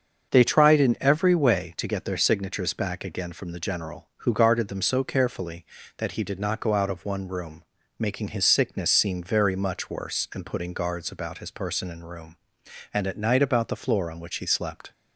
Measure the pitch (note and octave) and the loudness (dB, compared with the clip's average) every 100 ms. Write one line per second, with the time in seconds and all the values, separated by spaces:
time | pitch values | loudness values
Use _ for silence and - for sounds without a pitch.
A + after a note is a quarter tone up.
0 | _ _ _ C3 A#2+ - D3+ D3+ C3+ A#2 | _ _ _ 4 6 6 6 6 4 4
1 | C3+ D#3 F3+ F3 C#3 F#2 E2+ - G2 G2+ | 2 4 2 4 4 2 -2 -6 -2 -2
2 | - F#2 - G#2 F#2+ - F2+ - G2 F2+ | -2 0 2 2 -2 -4 -4 -2 -4 -4
3 | F#2 E2+ F2 E2+ F2+ F2 G2 F2 D#2+ D#2+ | -6 -6 -8 -8 -8 -6 -4 -4 -6 -10
4 | _ _ - A2 A2+ A#2 G#2+ G2 - B2+ | _ _ -2 4 4 4 0 2 2 2
5 | C3 C#3 B2+ - E2+ E2+ _ - - - | 0 0 0 -2 -8 -8 _ -20 -20 -6
6 | G#2+ - G2+ F#2 G#2 A2 A2+ G#2 G2 F#2 | -4 -2 -4 -2 -2 0 0 2 0 -2
7 | G2+ G2 F#2+ F#2 E2+ D#2+ _ _ _ _ | -4 -4 -4 -6 -6 -12 _ _ _ _
8 | A2 - G2 G2+ - - B2+ - F2 - | -4 -2 -6 0 2 4 2 2 4 4
9 | G#2 F2+ F2 G#2+ G2+ F#2+ G2 F2 - - | 2 -2 0 2 2 2 -2 -4 -6 -6
10 | - - - F#2+ F2+ F#2 F2 F2+ F2 F2 | -4 -4 -4 -6 -6 -4 -4 -2 -2 -2
11 | - F#2 E2+ E2+ F2 - F#2 - F#2 E2 | -6 -6 -8 -6 -8 -4 -2 -2 -4 -8
12 | E2+ E2+ D#2+ E2 _ _ - - - G#2 | -10 -12 -12 -18 _ _ -20 -20 -4 -2
13 | F#2+ F#2 G#2+ B2+ C3+ A#2+ A2+ A2+ - G#2 | -2 -2 2 2 4 2 0 -4 0 0
14 | E2+ E2 E2 - F2 - E2 D#2+ - _ | 0 -6 -8 -6 -4 -2 -4 -8 -18 _
15 | _ | _